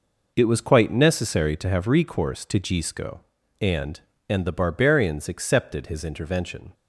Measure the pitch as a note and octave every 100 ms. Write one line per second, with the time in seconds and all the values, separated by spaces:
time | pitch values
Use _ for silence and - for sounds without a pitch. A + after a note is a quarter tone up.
0 | _ _ _ - A2+ A#2 - C3 G#2+ A2
1 | D#3 - A2 F#2+ D2+ D#2 F#2 F#2 G2+ D#3
2 | D#3+ - D2 - - G#2 - F2 D#2 -
3 | - - _ _ _ _ G2+ D#2+ C#2 F2
4 | _ _ - G2 F2+ E2 F2 E2 C3+ D3+
5 | F#2 D2 - - - C3 - D2 - D#2+
6 | E2 D2+ D#2 F2+ G#2+ - A#2 _